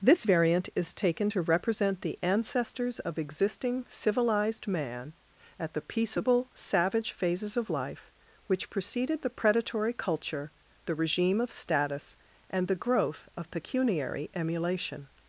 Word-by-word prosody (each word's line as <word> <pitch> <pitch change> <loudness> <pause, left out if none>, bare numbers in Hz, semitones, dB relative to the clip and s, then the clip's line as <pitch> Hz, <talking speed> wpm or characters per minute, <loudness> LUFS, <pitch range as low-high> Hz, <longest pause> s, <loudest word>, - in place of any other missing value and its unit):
This 285 - +7
variant 175 -3 +4
is 175 0 0
taken 205 +2 +1
to 200 -3 0
represent 195 +4 +2
the 165 - -3
ancestors 240 +5 0
of 170 -1 -5
existing 205 - -1
civilized 220 -1 +1
man 145 -5 -3 0.4
at 160 -1 -5
the 155 - -2
peaceable, 245 - +1
savage 205 +6 +1
phases 185 +5 -1
of 235 -1 0
life - - -4 0.4
which 190 -3 0
preceded 245 - -1
the 255 - -1
predatory 225 -1 +2
culture, 155 -7 -3 0.3
the 165 - -1
regime 180 +5 +2
of 240 0 0
status, 145 -3 -1 0.3
and 185 -1 0
the 190 - +2
growth 245 -4 0
of 170 -1 -7
pecuniary 170 - -1
emulation. 170 -3 -2
190 Hz, 135 wpm, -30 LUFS, 165-230 Hz, 0.4 s, This